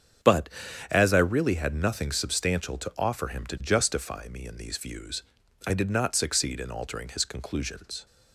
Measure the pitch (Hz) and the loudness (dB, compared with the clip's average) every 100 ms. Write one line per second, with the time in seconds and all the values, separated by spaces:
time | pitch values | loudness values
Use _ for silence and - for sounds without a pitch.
0 | _ _ - 85 - - - - - 98 | _ _ 6 6 0 -14 -14 -14 2 6
1 | 101 95 87 127 160 85 73 78 101 - | 8 6 6 4 2 0 -2 0 -2 0
2 | 73 - - - 90 87 - 65 - - | -2 -2 -2 0 2 0 -2 -6 -6 -2
3 | 113 123 62 65 - 67 - 107 - 69 | -2 -2 -6 -6 -8 -8 2 2 4 0
4 | - 50 58 62 60 58 57 - 60 57 | -4 -10 -10 -10 -10 -10 -10 -8 -8 -10
5 | 53 - - _ _ _ - 95 98 110 | -8 -10 -10 _ _ _ -2 0 2 2
6 | 123 - 87 - 69 62 62 57 60 57 | 2 0 2 0 0 -4 -6 -6 -6 -8
7 | 62 - - 69 - 73 67 - - - | -8 -6 -4 -6 -4 -2 -2 -8 -14 -14
8 | - _ _ | -16 _ _